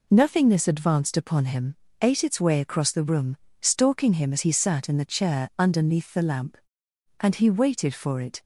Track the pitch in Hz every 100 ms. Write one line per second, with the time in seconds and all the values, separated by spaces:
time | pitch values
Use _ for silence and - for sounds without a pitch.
0 | _ 202 294 339 262 190 - 151 170 151
1 | 143 165 - 156 131 131 131 147 - _
2 | 226 269 311 - 170 147 143 - 147 -
3 | 151 160 131 135 - _ - - 262 269
4 | 262 165 139 139 170 147 202 147 147 147
5 | 143 - 190 139 131 - 185 165 156 165
6 | - 180 170 131 139 - _ _ _ _
7 | _ _ 208 - 220 190 269 247 147 -
8 | 143 131 123 -